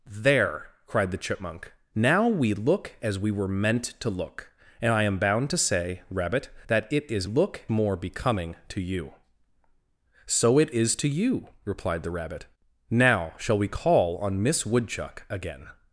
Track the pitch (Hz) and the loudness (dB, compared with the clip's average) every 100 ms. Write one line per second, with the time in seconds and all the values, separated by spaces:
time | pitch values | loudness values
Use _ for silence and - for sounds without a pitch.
0 | - 104 123 139 92 76 - _ - 113 | -16 2 4 6 4 -2 -12 _ -2 0
1 | 95 90 - 101 90 82 - _ _ 110 | 0 -2 -6 -6 -6 -10 -16 _ _ 0
2 | 120 180 233 202 117 98 117 202 - - | 2 4 2 2 2 2 2 0 -2 -8
3 | 113 98 107 101 95 98 107 120 120 - | -6 -2 -2 0 -2 0 2 0 -2 -6
4 | 120 92 80 - - _ - - 117 110 | -6 -4 -6 -10 -18 _ -20 -4 0 2
5 | 107 95 101 107 139 175 - 92 90 90 | 2 2 2 0 0 0 0 0 -2 -8
6 | - 92 87 123 - - - 110 - 143 | -6 -4 -2 -2 -4 -20 -2 -2 0 -4
7 | - 107 92 120 196 - - 110 107 92 | -2 -4 0 0 0 -4 -2 0 2 0
8 | 90 - 135 104 82 - - - 90 92 | -4 -4 -2 -2 -4 -10 -10 -8 -4 -6
9 | 71 - _ _ _ _ _ _ _ _ | -6 -16 _ _ _ _ _ _ _ _
10 | _ _ - - 117 135 156 117 113 - | _ _ -6 2 4 6 4 2 0 0
11 | 147 143 240 160 - - 104 95 92 85 | -2 0 -2 -2 -6 -12 -8 -4 -2 -2
12 | 82 85 80 78 - _ _ _ _ 117 | -4 -6 -8 -10 -14 _ _ _ _ 4
13 | 127 107 82 - - 104 101 - 165 160 | 4 4 -2 -8 0 0 0 -2 2 4
14 | 87 85 101 95 113 165 107 120 110 - | 4 -2 -2 0 0 0 0 0 0 -8
15 | 76 - - 98 87 69 76 - _ | -10 -12 -12 -8 -8 -12 -18 -20 _